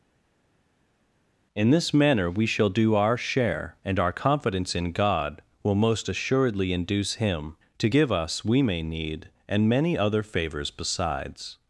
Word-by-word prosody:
In 110 +5 +4
this 165 +1 +3
manner, 145 - +4
we 110 +5 0
shall 110 -1 +2
do 110 +2 +3
our 105 +4 +3
share, - - -2
and 95 0 -2
our 90 -1 +2
confidence 95 -12 -1
in 85 0 -3
God 85 -6 -1 0.2
will 105 -1 +2
most 110 0 +1
assuredly 100 -2 0
induce 95 +3 -1
Him 85 -8 -3 0.2
to 115 - +2
give 140 +4 +4
us 80 -5 -2
we 120 +6 +3
may 90 -11 0
need 80 +3 -7 0.2
and 105 +2 +2
many 150 +8 +2
other 105 -1 0
favors 80 -8 -4
besides. - - -5
100 Hz, 150 wpm, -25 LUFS, 90-115 Hz, 0.2 s, In